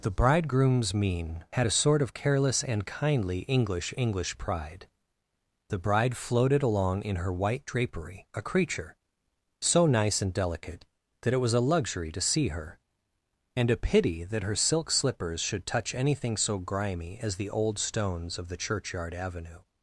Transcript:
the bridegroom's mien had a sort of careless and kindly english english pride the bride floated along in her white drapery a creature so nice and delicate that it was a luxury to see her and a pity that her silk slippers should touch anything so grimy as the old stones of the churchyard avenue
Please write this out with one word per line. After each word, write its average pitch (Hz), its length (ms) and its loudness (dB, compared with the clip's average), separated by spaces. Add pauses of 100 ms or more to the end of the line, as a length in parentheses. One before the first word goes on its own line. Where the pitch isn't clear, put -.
the 107 100 0
bridegroom's 127 840 4
mien 85 580 0
had 123 140 2
a - 160 2
sort 147 200 4
of 120 120 0
careless 139 500 2
and 113 240 0
kindly 107 520 0 (100)
english 104 480 2
english 107 400 -2
pride 85 500 -6 (800)
the 104 120 -2
bride 110 360 2
floated 131 480 2
along 101 400 2
in 101 140 -2
her 90 160 -4
white 101 320 -2
drapery 95 680 -6
a 107 80 -6
creature - 540 -2 (680)
so 170 260 4
nice 110 340 4
and 95 120 0
delicate 85 520 -4 (380)
that 117 100 2
it 131 100 2
was 113 100 2
a 120 140 4
luxury 95 460 -2
to - 80 -6
see 151 260 0
her 82 320 -8 (800)
and 120 120 2
a 117 60 4
pity 107 480 2
that 101 220 -4
her 104 100 -2
silk - 340 0
slippers 87 520 -2
should - 260 -4
touch - 260 -4
anything 127 440 0
so 104 220 0
grimy 92 600 -4
as 107 160 -4
the 98 140 -4
old 110 280 0
stones 87 640 -4
of 92 80 -10
the 90 100 -8
churchyard 90 560 -6
avenue 87 500 -8 (200)